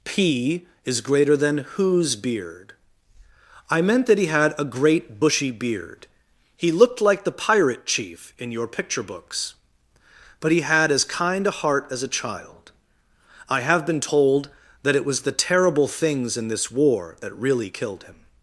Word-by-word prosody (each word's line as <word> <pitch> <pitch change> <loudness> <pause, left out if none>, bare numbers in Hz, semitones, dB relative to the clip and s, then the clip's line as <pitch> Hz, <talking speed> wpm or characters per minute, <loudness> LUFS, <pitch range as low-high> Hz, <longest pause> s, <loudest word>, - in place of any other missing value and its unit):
p 170 - 0 0.2
is 125 -2 -1
greater 145 +3 +3
than 145 0 +1
"Whose 175 -1 0
beard?" 105 -6 -8 1.0
"I 165 0 +2
meant 240 +7 +2
that 215 -2 +6
he 195 - +2
had 155 -1 +2
a 145 - -2
great 140 -3 0
bushy 145 -3 +2
beard. 115 -2 -7 0.5
He 170 -1 0
looked 245 +8 +5
like 200 -1 +3
the 175 - -2
pirate - - +2
chief 85 -1 -4
in 120 -1 -9
your 115 -1 -5
picture - - -4
books, - - -7 0.8
but 160 +1 +1
he 170 - +4
had 155 +1 +4
as 140 -2 +4
kind 185 +3 -1
a - - -5
heart 140 -3 -1
as 130 -1 -5
a 135 - -4
child. - - -8 0.8
I - - +1
have 170 +1 +2
been 165 -3 -1
told 140 0 +2 0.3
that 145 +1 +2
it - - +1
was 140 -2 -1
the 140 - -2
terrible 180 -2 +3
things 135 -8 -2
in 115 -1 -5
this 110 -2 -3
war 120 - +1
that - - -11
really 120 -2 -1
killed - - -9
him. - - -22
145 Hz, 170 wpm, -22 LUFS, 130-170 Hz, 1.0 s, that